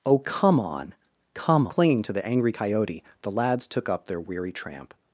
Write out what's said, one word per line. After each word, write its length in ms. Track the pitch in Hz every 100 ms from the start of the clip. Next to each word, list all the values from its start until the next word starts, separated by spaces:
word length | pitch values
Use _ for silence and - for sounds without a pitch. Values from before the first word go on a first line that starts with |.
"Oh, 140 | - 135
come 420 | - - 196 156
on! 360 | 92 69 69 - _ _ _
Come 320 | - - 156 107
clinging 360 | - 170 123
to 80 | 104
the 100 | 98
angry 300 | 104 123 117
coyote, 500 | 110 104 107 104 82 _ _
the 80 | 104
lads 360 | 101 120 127 -
took 220 | 131 117
up 160 | 90
their 160 | - 87
weary 320 | 82 90 92
tramp. 420 | 90 85 69 65 - _